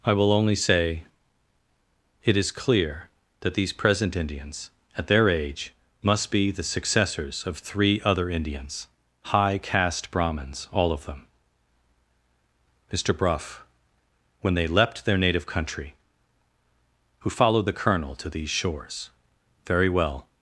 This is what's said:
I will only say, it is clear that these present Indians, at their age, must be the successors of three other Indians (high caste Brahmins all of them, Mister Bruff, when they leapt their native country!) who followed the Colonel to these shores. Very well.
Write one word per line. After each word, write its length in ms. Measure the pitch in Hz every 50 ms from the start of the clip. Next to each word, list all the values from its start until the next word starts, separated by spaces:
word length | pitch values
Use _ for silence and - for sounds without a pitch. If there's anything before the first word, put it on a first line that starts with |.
| -
I 100 | 110 104
will 180 | 101 101 101
only 240 | 104 104 110 107 104
say, 500 | 95 - - 95 87 85 82 82 80 80 _ _ _ _ _ _ _ _ _ _ _ _ _ _ _ _ _ _ _ _ _ _ _ _
it 120 | 120 101
is 160 | 101 95 -
clear 600 | - - - - 123 101 85 76 73 80 - _ _ _ _ _ _ _
that 100 | - -
these 220 | - 104 98 92 -
present 420 | - - 107 101 92 107 92 -
Indians, 540 | 92 80 73 69 69 69 73 - - - - _ _ _ _ _
at 120 | - 82 -
their 200 | 104 110 113 101
age, 460 | 87 80 76 71 71 - - - _ _ _ _ _ _
must 280 | - 101 104 104 - -
be 200 | - 101 98 101
the 120 | 95 -
successors 840 | 85 - - 92 - - - 110 104 - - - 76 69 - - -
of 120 | 92 82 -
three 420 | - - - 101 101 101 104 107
other 280 | - 107 95 90 87 87
Indians 580 | 87 82 78 76 71 69 67 69 - - - _ _ _ _ _ _ _ _
(high 340 | - - 104 101 98 98 95
caste 520 | - - - 98 92 87 85 - - -
Brahmins 580 | - 90 85 82 80 76 69 67 64 - - -
all 220 | - 98 87 85 80
of 100 | 73 -
them, 240 | - 71 69 - _ _ _ _ _ _ _ _ _ _ _ _ _ _ _ _ _ _ _ _ _ _ _ _ _ _ _ _ _ _ _ _ _
Mister 220 | - 92 - -
Bruff, 540 | 95 - 98 90 80 78 - - - - - _ _ _ _ _ _ _ _ _ _ _ _ _ _ _
when 140 | - 98 90
they 120 | 85 82
leapt 380 | 78 82 98 117 120 - - -
their 140 | 113 101 95
native 280 | 92 90 87 87 -
country!) 500 | - - 92 80 - - - 71 71 - _ _ _ _ _ _ _ _ _ _ _ _ _ _ _ _ _ _ _ _ _ _ _ _ _
who 120 | - 104
followed 360 | - - 127 113 110 113 104
the 80 | 98
Colonel 420 | 87 - - 117 98 85 76 67 71
to 160 | - - 90
these 200 | 85 82 78 76
shores. 600 | - - - 92 78 71 - - - - - - _ _ _ _ _ _ _ _ _ _ _
Very 240 | - 90 87 92 92
well. 380 | 90 90 82 73 69 67 - _ _ _